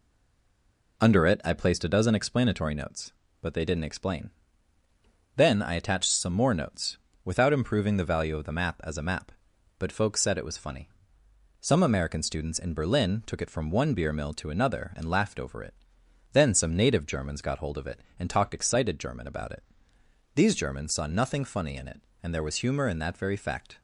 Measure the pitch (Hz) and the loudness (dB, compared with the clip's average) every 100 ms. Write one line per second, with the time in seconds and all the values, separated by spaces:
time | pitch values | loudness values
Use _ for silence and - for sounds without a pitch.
0 | _ _ _ _ _ _ _ _ _ _ | _ _ _ _ _ _ _ _ _ _
1 | 113 98 80 101 82 82 90 87 85 101 | 6 8 8 4 0 0 2 2 2 2
2 | 113 107 - 123 123 87 78 73 67 - | 4 2 0 0 0 0 -2 -2 -6 -10
3 | - _ _ _ 85 82 80 87 76 - | -16 _ _ _ -6 -2 0 0 -2 -4
4 | 98 85 - _ _ _ _ _ _ _ | -4 -4 -8 _ _ _ _ _ _ _
5 | _ _ _ - 165 104 78 85 - 92 | _ _ _ 4 6 6 0 -4 -2 0
6 | - - 95 90 127 90 67 - - - | 0 0 0 2 2 2 -4 -6 -8 -8
7 | _ _ - - 131 147 113 107 104 101 | _ _ -4 2 4 4 2 0 2 0
8 | 80 80 80 78 76 78 87 - 82 76 | 2 0 0 -4 -4 -2 -4 -4 -10 -6
9 | 78 90 - - _ _ _ _ 92 - | -4 -4 -8 -20 _ _ _ _ -8 -2
10 | 110 - - 90 62 - 76 67 - _ | -2 0 0 0 -4 -10 -10 -12 -14 _
11 | _ _ _ _ _ _ - 156 170 101 | _ _ _ _ _ _ 0 2 4 2
12 | 82 82 - 80 80 80 90 78 80 139 | 0 -2 -4 -4 -6 -6 -4 -2 0 2
13 | 95 107 - - - - 78 98 156 113 | 2 -2 -4 -8 -6 -4 -2 0 0 0
14 | 78 76 73 - 80 80 131 95 - - | 0 -2 -6 -6 -6 -2 -2 -2 -8 -8
15 | 80 98 101 - 64 57 50 _ _ _ | -2 0 0 -6 -10 -10 -14 _ _ _
16 | _ _ _ 139 147 98 82 85 123 110 | _ _ _ 4 6 4 2 4 4 4
17 | 71 73 69 71 78 69 73 73 65 - | 0 -6 -6 -6 -4 -4 -4 -6 -8 -14
18 | - - 87 107 101 82 - 117 113 73 | -18 -8 -2 0 0 0 0 2 0 -4
19 | 64 60 67 - - - _ _ _ _ | -8 -10 -10 -10 -10 -12 _ _ _ _
20 | _ _ _ - 214 - 69 69 78 - | _ _ _ 4 4 4 -2 -4 -4 -4
21 | 76 92 127 143 135 104 78 67 67 - | -2 0 0 -2 -4 -4 -4 -8 -12 -16
22 | _ _ 87 82 76 - 120 143 131 82 | _ _ -4 -2 -2 -2 -2 0 -2 -2
23 | 78 - 98 101 - 65 - - | -4 -4 -4 -4 -4 -8 -12 -20